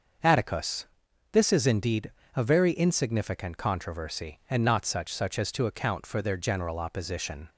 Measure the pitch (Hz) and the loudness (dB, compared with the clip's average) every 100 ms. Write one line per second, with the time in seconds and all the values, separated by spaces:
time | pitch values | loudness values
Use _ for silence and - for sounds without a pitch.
0 | _ _ 165 147 - 80 - - - _ | _ _ 4 4 4 -4 -4 -8 -12 _
1 | _ _ _ 220 214 175 120 107 117 110 | _ _ _ 2 4 4 4 4 2 0
2 | - - _ - 113 160 180 - 175 - | -4 -18 _ -4 2 4 4 4 2 2
3 | 123 113 - 95 92 82 110 92 - 82 | 0 0 -2 -6 -6 -4 -2 -2 -4 -6
4 | 78 - 80 - _ 127 117 113 - 92 | -8 -8 -10 -12 _ 2 4 2 0 -4
5 | 82 - 98 - 104 - 117 - 123 95 | -4 -4 -4 -2 -4 -2 -4 -2 -4 -4
6 | - 113 101 92 87 95 85 82 82 98 | -4 -4 -2 -2 -2 -2 -4 -4 -6 -6
7 | 85 87 - 73 78 | -6 -6 -6 -10 -14